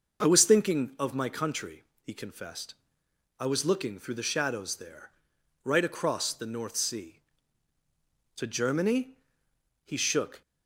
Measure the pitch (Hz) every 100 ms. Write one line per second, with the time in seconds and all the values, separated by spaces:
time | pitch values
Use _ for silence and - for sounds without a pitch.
0 | _ _ 151 175 - 214 196 156 123 -
1 | 135 131 127 - 156 139 90 80 _ _
2 | - 107 104 - 87 - - - _ _
3 | _ _ _ _ 131 135 151 190 120 95
4 | - 117 113 156 143 113 92 - 85 78
5 | - _ _ _ _ _ 127 156 175 -
6 | 165 110 - - 113 117 110 - - 117
7 | 85 - _ _ _ _ _ _ _ _
8 | _ _ _ - 117 110 120 151 196 254
9 | 254 - _ _ _ _ _ _ - 139
10 | - 151 104 - _ _